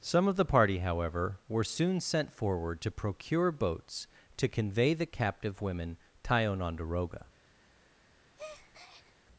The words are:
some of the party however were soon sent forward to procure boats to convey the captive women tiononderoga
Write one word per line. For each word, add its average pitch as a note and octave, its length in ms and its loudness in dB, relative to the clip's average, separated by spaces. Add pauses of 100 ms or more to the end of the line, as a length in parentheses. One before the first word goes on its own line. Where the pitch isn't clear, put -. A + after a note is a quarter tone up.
some F#3 240 4
of G3 80 2
the F#3 100 4
party G#2+ 340 6
however F2 680 0
were A2 160 0
soon F3 380 0
sent - 320 -2
forward E2+ 500 -2
to G#2+ 100 -4
procure D#3+ 580 0
boats G2 560 -4 (300)
to C3 120 0
convey A2+ 460 2
the E3 140 -2
captive G2+ 520 -2
women F2 380 -4 (260)
tiononderoga F2 1000 -2 (2250)